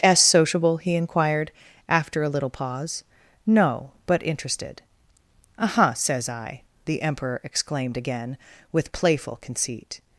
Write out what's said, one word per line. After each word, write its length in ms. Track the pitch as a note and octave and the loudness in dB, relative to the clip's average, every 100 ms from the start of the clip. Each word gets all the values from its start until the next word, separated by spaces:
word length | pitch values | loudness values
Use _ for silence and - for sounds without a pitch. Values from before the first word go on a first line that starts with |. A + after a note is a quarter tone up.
"S 180 | F#3+ F3+ | 6 6
sociable?" 560 | - F3 D#3+ F3 E3 E3 | 6 6 4 2 2 0
he 180 | F3+ | -2
inquired, 560 | E3+ E3 E3+ D3+ D3+ D#3 _ - _ - | -2 0 0 2 0 -4 _ -20 _ 0
after 360 | E3 D3+ D#3 | 0 0 -4
a 60 | D3+ | -2
little 200 | C#3+ C3+ | -2 -4
pause. 540 | - C3 B2+ D#3+ - _ _ _ _ | -6 -8 -6 -8 -10 _ _ _ _
"No, 460 | - A3 E3 A#2 C3+ _ | 4 6 6 0 -10 _
but 180 | - F3 | -2 -2
interested." 580 | - D3+ C3 - - - _ _ _ _ _ _ _ - | 0 -6 -6 -8 -8 -14 _ _ _ _ _ _ _ -4
"Uh 80 | G#3+ | 0
huh, 280 | - E3 | 4 2
says 340 | A2 - B2+ A#2+ | 2 -4 -2 -4
I!" 340 | A#2 A2+ - _ _ - | -8 -10 -12 _ _ -6
the 160 | D#3 | -4
Emperor 380 | D#3 C#3 C3 B2 | -4 -4 -6 -8
exclaimed 540 | - - - C#3+ B2+ B2 | -8 -8 -6 -6 -4 -6
again, 400 | C3 A#2+ A#2+ C#3 - - _ | -6 -6 -8 -12 -18 -20 _
with 200 | E3 - | -4 -4
playful 460 | - F3 D3+ - A#2 | 0 2 2 -4 -14
conceit. 580 | - A#2+ - A#2 - - _ | -10 -6 -6 -8 -14 -20 _